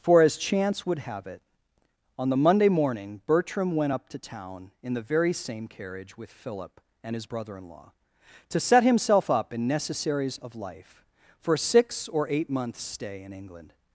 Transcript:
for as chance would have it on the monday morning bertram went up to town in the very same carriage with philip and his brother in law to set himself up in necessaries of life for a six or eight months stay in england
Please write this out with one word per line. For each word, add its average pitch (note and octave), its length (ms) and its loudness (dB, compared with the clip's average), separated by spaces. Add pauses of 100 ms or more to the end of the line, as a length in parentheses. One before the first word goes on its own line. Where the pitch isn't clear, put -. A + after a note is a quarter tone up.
for E3+ 220 8
as D#3 140 4
chance - 460 -2
would F3 160 -4
have G#2+ 280 -10
it F#2 160 -14 (720)
on C3 120 0
the C3 80 2
monday F#3+ 320 6
morning A#2 580 0
bertram F3 480 0
went D3 180 2
up C3 180 -4
to - 100 -12
town F#2+ 520 -14 (120)
in B2 100 -4
the A#2+ 80 -4
very E3 320 0
same A2 320 -8
carriage F#2+ 500 -14
with A2+ 140 -16
philip G2 500 -12 (220)
and A2+ 140 -8
his A2 100 -8
brother G#2+ 320 -10
in F#2 140 -16
law D2+ 240 -20 (560)
to E3+ 100 -2
set A#3+ 240 6
himself A3 460 4
up A#2+ 240 -2
in A#2 140 -2
necessaries C#3+ 680 -4
of A#2+ 160 -16
life F#2+ 520 -14 (340)
for E3 140 0
a D3 60 0
six - 500 2
or D3+ 180 -2
eight D3 220 -2
months B2 320 -4
stay G2 420 -12
in G2 80 -14
england F#2 440 -16 (180)